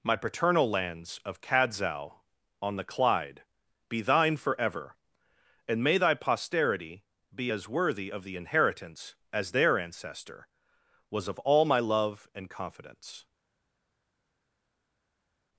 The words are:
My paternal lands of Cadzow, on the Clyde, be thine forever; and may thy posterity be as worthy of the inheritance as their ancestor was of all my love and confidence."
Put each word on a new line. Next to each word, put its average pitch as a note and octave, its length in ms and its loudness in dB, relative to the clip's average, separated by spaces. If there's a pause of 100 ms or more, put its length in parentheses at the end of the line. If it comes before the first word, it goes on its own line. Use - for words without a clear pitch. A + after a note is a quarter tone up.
My A2+ 120 2
paternal D#3 520 2
lands F2 560 -4
of F#2+ 180 -8
Cadzow, G2 800 0 (380)
on G2+ 160 -2
the G2 80 -4
Clyde, F#2 600 0 (440)
be A2+ 140 -2
thine D#3 340 4
forever; G#2 640 -4 (720)
and A#2 160 0
may E3 160 4
thy E3+ 160 4
posterity A#2 880 -2 (300)
be B2 180 -4
as G2+ 180 -2
worthy A2+ 460 -2
of G2 120 -8
the F#2 140 -10
inheritance F2+ 800 -2 (180)
as G#2 200 -4
their C3+ 280 2
ancestor E2 680 -10 (640)
was G2+ 180 -2
of F#2+ 120 -6
all D3+ 240 6
my C#3 140 4
love G#2+ 560 0
and F#2+ 160 -12
confidence." - 760 -12 (2250)